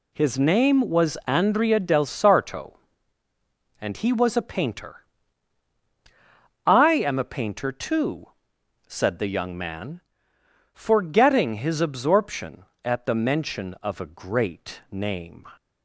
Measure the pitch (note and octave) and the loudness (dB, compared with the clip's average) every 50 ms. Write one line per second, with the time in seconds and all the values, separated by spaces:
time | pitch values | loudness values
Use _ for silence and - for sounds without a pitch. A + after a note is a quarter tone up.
0 | _ _ _ - D3+ C3+ - B2+ C3+ D3+ F3 A3+ C4 C#4 C#4 C4+ B3+ - D#3+ E3+ | _ _ _ 0 0 0 2 2 2 4 4 4 4 4 4 2 2 2 2 2
1 | E3+ D#3 - - _ - C3 D#3 F#3+ G#3 G3+ G#3+ A3+ A3 A3 G#3+ F#3 E3 E3 D3+ | 2 2 0 -6 _ 0 0 2 2 2 2 0 2 2 2 0 2 2 2 2
2 | D3 - - - - G#3 F#3+ C3+ - - - D2 C#2 - _ _ _ _ _ _ | 2 0 -4 4 6 6 6 6 2 -2 -10 -10 -12 -12 _ _ _ _ _ _
3 | _ _ _ _ _ _ _ _ _ _ _ _ _ _ _ _ G#2+ G#2 G2 - | _ _ _ _ _ _ _ _ _ _ _ _ _ _ _ _ -8 -8 -6 -2
4 | - A#3+ B3+ G#3+ B3 A#3 - A#3+ - - - G3 D#3+ A#2 G2+ - - - - - | -2 0 2 2 2 2 2 -2 -4 -2 -4 -2 -2 -2 -4 -8 -16 -16 -18 -20
5 | _ _ _ _ _ _ _ _ _ _ _ _ _ _ _ _ _ _ _ _ | _ _ _ _ _ _ _ _ _ _ _ _ _ _ _ _ _ _ _ _
6 | _ - _ _ _ _ _ _ _ _ _ _ _ E3+ F#3 A3+ C#4+ E4 E4 C#4+ | _ -20 _ _ _ _ _ _ _ _ _ _ _ 4 6 6 6 4 4 2
7 | F3+ C#3+ C3 C3+ B2+ _ - - A#2 G#2 G2 - - C3+ C3 _ - - D#4+ D#4+ | 0 0 -2 -2 -4 _ -4 -4 -4 -4 -6 -4 -6 -6 -6 _ -8 -4 -2 -2
8 | C#4+ C#3 F#2+ - F2 - _ _ _ _ _ _ _ _ _ _ _ _ - - | -2 -2 -6 -8 -14 -20 _ _ _ _ _ _ _ _ _ _ _ _ -4 -2
9 | B2+ G2+ F2 F2 G#2+ G2+ F#2+ F#2 F2+ F2+ F2 F2+ F2+ E2 D#2+ D#2+ F#2 C3 E3+ F3+ | -2 -2 0 -2 -6 -4 -2 -4 -4 -4 -6 -8 -8 -8 -8 -10 -12 -12 -14 -16
10 | _ _ _ _ _ _ _ _ _ _ _ _ _ _ _ - - - A3+ G#3+ | _ _ _ _ _ _ _ _ _ _ _ _ _ _ _ -12 0 2 2 2
11 | F#3+ D#3+ D3 G#3 B3 C#4+ C4+ B3+ D#3+ A#2 A2 G#2 B2 D#3+ E3 D3 E3 D#3 C3+ B2+ | 2 2 4 4 4 6 4 2 0 0 -4 -4 -4 -4 -2 -2 -2 -4 -4 -4
12 | A#2 D3 F3+ G#3 G#3 - - - - E2 - - F#2+ _ _ _ - A#2+ A#2+ B2 | 0 2 2 2 2 -2 -10 -10 -10 -12 -14 -18 -20 _ _ _ -4 -4 -4 -4
13 | _ - A#2 A2+ A2+ B2+ C#3+ D#3+ D3+ - - - G2 F#2 F2+ - - G#2 F#2+ - | _ -2 -2 0 0 0 0 -2 -4 -6 -8 -8 -8 -10 -10 -8 -8 -8 -6 -6
14 | F#2 D#2 D#2+ - - F#2 G#2 B2 A#2 F#2 D#2 - _ - - - _ _ G2 F#2+ | -10 -12 -12 -16 -10 -4 -2 -2 -2 -2 -4 -12 _ -18 -18 -18 _ _ -8 -6
15 | G#2 G#2 G2 F2+ E2+ E2+ E2+ F2 E2+ - - _ _ _ _ _ | -4 -4 -6 -6 -10 -14 -18 -20 -20 -20 -20 _ _ _ _ _